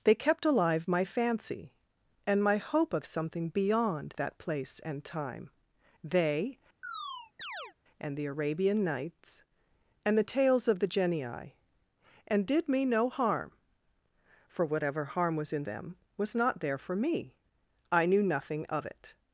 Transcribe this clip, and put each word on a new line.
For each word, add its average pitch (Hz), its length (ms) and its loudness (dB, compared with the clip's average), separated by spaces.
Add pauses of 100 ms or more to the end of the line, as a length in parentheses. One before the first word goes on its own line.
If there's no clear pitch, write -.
They 220 120 8
kept 320 300 0
alive 170 420 4
my 180 180 2
fancy, 233 680 -4 (520)
and 202 180 2
my 208 140 4
hope 311 360 0
of 156 120 -2
something 165 440 -4
beyond 196 680 0
that - 220 -4
place 147 400 -4
and 147 240 -6
time, 131 480 -8 (520)
they, 165 540 0 (1400)
and 143 180 -6
the 147 80 -4
Arabian 156 580 0
Nights, 151 580 -6 (600)
and 214 140 2
the 220 60 4
Tales 262 440 4
of 196 120 2
the 190 80 2
Genii, 170 680 -2 (720)
and 208 180 0
did 302 220 2
me 269 160 2
no 240 240 2
harm; 214 460 0 (960)
for 175 160 0
whatever 147 400 -2
harm 165 320 0
was 151 160 -4
in 147 100 -2
them 127 320 -8 (220)
was 208 180 -4
not 233 240 0
there 139 200 -2
for 185 180 -6
me; 240 400 -4 (560)
I 170 120 4
knew 196 180 6
nothing 156 420 -2
of 147 200 -4
it. - 300 -16 (180)